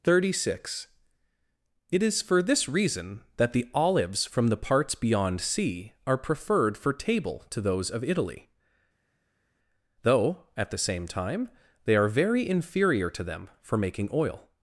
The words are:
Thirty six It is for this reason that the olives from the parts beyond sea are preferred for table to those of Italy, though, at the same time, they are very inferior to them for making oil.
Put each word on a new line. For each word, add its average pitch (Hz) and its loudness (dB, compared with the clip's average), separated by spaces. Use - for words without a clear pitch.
Thirty 180 2
six - -12
It 180 2
is 214 0
for 180 2
this 254 2
reason 110 -2
that 120 2
the 120 0
olives 139 0
from 117 0
the 107 2
parts - 0
beyond 98 0
sea 107 -4
are 131 2
preferred 143 0
for - -2
table 160 -4
to 117 -6
those 95 0
of 117 -6
Italy, 147 -4
though, 127 2
at 104 -4
the 90 -6
same 87 -4
time, 131 -6
they 110 6
are 104 6
very 190 2
inferior 170 0
to - -8
them 85 -8
for 113 0
making 101 -2
oil. 139 -4